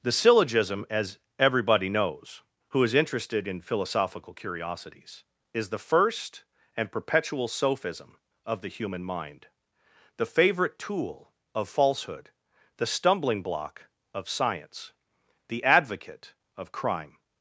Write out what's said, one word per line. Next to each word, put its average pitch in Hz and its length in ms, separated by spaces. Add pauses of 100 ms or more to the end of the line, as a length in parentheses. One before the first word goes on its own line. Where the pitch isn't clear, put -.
The 123 80
syllogism, 117 760
as 104 300 (180)
everybody 113 500
knows 98 540 (280)
who 131 140
is 117 120
interested 120 520
in 92 140
philosophical 95 720
curiosities, 85 920 (300)
is 113 160
the 107 80
first - 680 (320)
and 110 160
perpetual 135 560
sophism 113 680 (320)
of 110 140
the 95 80
human 92 340
mind, 82 440 (720)
the 113 100
favorite 180 520
tool 131 520 (220)
of 104 160
falsehood, 135 640 (460)
the 117 100
stumbling 143 560
block 76 440 (280)
of 98 140
science, 95 640 (560)
the 117 160
advocate 131 720 (220)
of 95 140
crime. 82 460 (240)